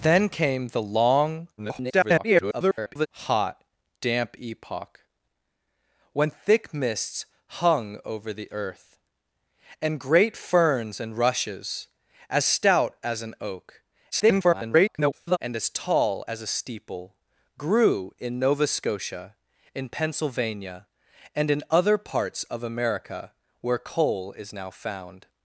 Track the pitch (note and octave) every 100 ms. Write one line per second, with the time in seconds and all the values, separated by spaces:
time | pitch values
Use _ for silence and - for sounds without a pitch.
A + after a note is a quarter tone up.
0 | D#3 F3+ G#3 - D3+ C3 B2 A#2+ G#2+ A2
1 | A#2+ C#3 D3+ D#3+ E3+ - G#2+ - B2 F#3+
2 | F#3 E3 A3+ F#3 G3 B2 F#3 D3+ G#2+ C#3+
3 | D3+ - - A2+ F#2+ - _ _ _ _
4 | A#2+ A#2+ A#2+ - A#2+ A2 - F2+ F#2+ _
5 | _ _ _ _ _ _ _ _ _ _
6 | _ C#3 D3+ - - A3 - D3 B2+ G#2+
7 | - - - _ _ - F3 D3+ G#2 G#2
8 | - A2 A2 G#2 G#2 G#2 G2 F2+ _ _
9 | _ _ _ _ _ _ - - D#3 D3+
10 | C3 E3 A3 - - F3+ E3 C3 A2 G2+
11 | A2+ A2 A#2+ B2 - F#2+ G2+ - - _
12 | _ _ - C#3 - - G3+ F3 A#2+ _
13 | A#2+ A2+ A2+ - G#2 F#2 - - _ _
14 | _ - G#3+ G3 F3+ F3 A2+ C#3+ G3+ -
15 | D3 - - F3+ B2 A#2 - - - D#3+
16 | A2+ G2 - A2+ A2 - - A2+ - F#2
17 | F#2 _ _ _ _ - D3 A3+ G#3+ G#2+
18 | F#2 _ B2 B2 C3 C#3+ D3 - A#2+ G2+
19 | - F2+ F#2+ _ _ _ _ C#3 C3 -
20 | D#3+ - D3+ B2 A2+ G#2 F#2+ F2+ _ _
21 | _ _ - D3 D3+ D3 - E3 F3+ G#3
22 | - B2+ G2 - - A#2 A#2 A#2 A#2+ G2+
23 | - F#2 G2+ _ _ _ B2 B2 - -
24 | D3 G2+ F#2 - G2+ G2+ F#2+ - A2+ G2
25 | F2+ F#2 - _